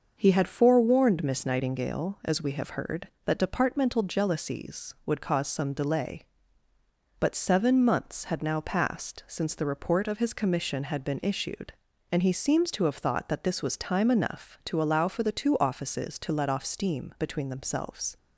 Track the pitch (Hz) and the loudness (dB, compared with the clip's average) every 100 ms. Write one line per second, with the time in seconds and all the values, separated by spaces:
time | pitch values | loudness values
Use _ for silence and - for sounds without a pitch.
0 | _ _ 196 185 185 - 240 247 226 254 | _ _ 4 6 2 6 8 8 6 6
1 | 262 165 139 131 131 127 131 127 127 127 | 6 4 0 -2 0 0 0 -2 -2 -2
2 | 170 196 - 160 147 139 - - - 165 | -4 -4 -4 -2 -2 -4 -6 -6 -4 -6
3 | - _ - - 185 - 254 - 262 233 | -8 _ -2 0 0 2 0 2 0 0
4 | 190 - 202 156 - 123 - - - - | 0 0 0 0 -2 -6 -8 -12 -14 -10
5 | - 147 - 143 143 - 139 139 143 156 | -4 -4 0 0 0 -2 -2 -2 0 0
6 | - 160 _ _ _ _ _ _ _ _ | -2 -10 _ _ _ _ _ _ _ _
7 | _ _ 165 - - 185 233 262 247 170 | _ _ -2 0 2 4 4 4 4 2
8 | - - - 160 156 156 - 185 147 - | -2 -10 -4 -2 0 -2 -2 -2 -2 -4
9 | - - - - 160 - 143 143 - 175 | -10 -12 -12 -4 -4 -2 -4 -4 0 0
10 | 208 214 233 - 202 175 - 135 139 147 | 0 -2 -4 0 0 0 -2 -4 -4 -4
11 | 131 139 202 196 - - - - _ _ | -4 -2 -2 -4 -6 -8 -12 -16 _ _
12 | _ 175 185 180 - 311 349 - 165 - | _ 2 2 2 4 4 2 0 0 0
13 | 139 123 - 151 - - 127 - - 185 | -2 -2 -2 -2 -2 -2 -4 -4 -2 2
14 | 226 240 135 - - - - 160 156 156 | 4 2 0 -4 -16 -16 -4 0 2 2
15 | 165 - 220 - 285 294 135 - 139 - | 0 0 -4 0 0 2 0 0 -8 -6
16 | 147 - - 151 139 135 - - 196 135 | -6 -8 -4 -2 0 -2 -4 -4 -2 -2
17 | - - 160 - 139 131 - 139 - - | -6 -6 -4 -4 -6 -6 -4 -4 -6 -6
18 | - - _ | -8 -8 _